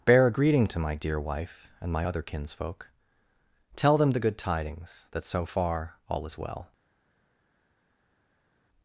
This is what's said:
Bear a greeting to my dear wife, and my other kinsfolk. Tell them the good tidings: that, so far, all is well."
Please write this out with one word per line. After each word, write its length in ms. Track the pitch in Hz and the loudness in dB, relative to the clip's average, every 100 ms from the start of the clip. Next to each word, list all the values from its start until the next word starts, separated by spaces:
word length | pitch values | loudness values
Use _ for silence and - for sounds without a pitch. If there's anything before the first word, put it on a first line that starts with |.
Bear 220 | - 127 | 8 8
a 60 | 127 | 6
greeting 340 | 113 147 147 | 4 2 4
to 140 | 104 85 | 2 0
my 160 | 80 | -4
dear 240 | 76 80 76 | -4 -2 -4
wife, 480 | 73 71 82 - - _ | -4 -6 -8 -14 -20 _
and 120 | 87 | -6
my 140 | 80 | -2
other 180 | 87 85 | -2 -4
kinsfolk. 640 | - 78 73 - 80 - - _ _ _ _ _ _ _ _ - | -6 -8 -6 -6 -8 -10 -20 _ _ _ _ _ _ _ _ 0
Tell 220 | 147 151 | 4 4
them 140 | 147 | 4
the 80 | 127 | 2
good 200 | 110 104 | 0 -2
tidings: 680 | - 82 78 78 85 - - | -4 -2 -4 -10 -16 -20 -10
that, 140 | 82 | -6
so 200 | - 92 | -4 -4
far, 540 | 87 98 87 82 80 - _ | -2 -2 -2 -2 -6 -14 _
all 160 | 82 78 | -6 -6
is 120 | - | -8
well." 300 | 82 - - _ _ _ _ _ _ _ _ _ _ _ _ _ _ _ _ _ _ _ _ _ | -8 -12 -16 _ _ _ _ _ _ _ _ _ _ _ _ _ _ _ _ _ _ _ _ _